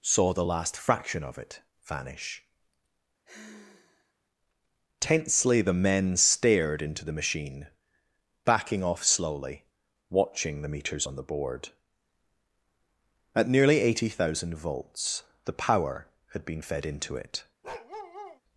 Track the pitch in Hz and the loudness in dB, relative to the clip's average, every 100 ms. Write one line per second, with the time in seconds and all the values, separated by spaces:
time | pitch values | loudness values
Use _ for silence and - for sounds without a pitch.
0 | - - 92 90 90 82 82 - - 117 | 2 4 4 4 0 0 -4 -2 0 0
1 | - 87 67 62 - - _ _ - 71 | 0 -6 -8 -10 -14 -18 _ _ -10 -8
2 | 65 71 - - _ _ _ _ _ _ | -8 -10 -12 -12 _ _ _ _ _ _
3 | _ _ _ - 214 214 202 - _ _ | _ _ _ -20 -18 -20 -20 -20 _ _
4 | _ _ _ _ _ _ _ _ _ _ | _ _ _ _ _ _ _ _ _ _
5 | - 160 - - 127 120 95 90 95 98 | 2 2 4 0 4 4 4 4 4 4
6 | 95 90 - - 120 101 78 76 76 76 | 2 2 2 4 6 6 4 -2 -4 -6
7 | 78 78 - 78 73 69 78 _ _ _ | -6 -4 -4 -4 -8 -12 -16 _ _ _
8 | _ _ _ _ - 113 - 101 90 85 | _ _ _ _ 2 2 2 -2 0 0
9 | - - 82 73 67 69 _ _ _ _ | 0 2 0 -4 -8 -12 _ _ _ _
10 | _ 92 - - 82 73 73 73 - 73 | _ 2 2 -2 -6 -4 -6 -6 -6 -4
11 | 69 67 67 73 69 64 - _ _ _ | -6 -8 -6 -4 -4 -6 -12 _ _ _
12 | _ _ _ _ _ _ _ _ _ _ | _ _ _ _ _ _ _ _ _ _
13 | _ _ _ 113 117 131 139 151 117 113 | _ _ _ 0 4 6 6 6 4 2
14 | 113 - 82 80 85 80 82 65 - - | -2 0 0 0 -6 -6 -6 -6 -8 -8
15 | - - - _ - - - 107 73 - | -6 -6 -10 _ -10 -2 2 2 2 -6
16 | - _ _ 82 - 80 - 76 76 73 | -12 _ _ -10 -8 -8 -6 -6 -4 -8
17 | - 69 - - - _ - - - 415 | -8 -8 -8 -12 -12 _ -14 -14 -12 -14
18 | 370 359 392 285 _ | -14 -16 -18 -20 _